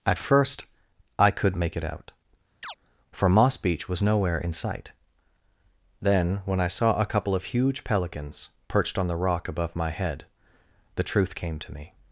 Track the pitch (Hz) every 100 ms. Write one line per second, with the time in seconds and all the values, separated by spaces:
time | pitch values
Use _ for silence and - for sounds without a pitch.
0 | - 92 - 139 135 - - _ _ _
1 | _ - 101 - 98 90 85 87 78 76
2 | - _ _ _ _ _ - - _ _
3 | _ - 95 98 127 - 95 82 - 87
4 | 101 107 92 85 87 85 110 95 - _
5 | _ _ _ _ _ _ _ _ _ _
6 | 98 98 87 98 95 92 87 - 117 104
7 | 104 107 - 95 - 120 131 131 - 104
8 | 87 82 73 - - _ _ 104 95 -
9 | 90 85 92 85 - 80 82 85 82 -
10 | 90 71 - _ _ _ _ _ _ -
11 | - 107 92 - 85 78 - 73 76 _
12 | _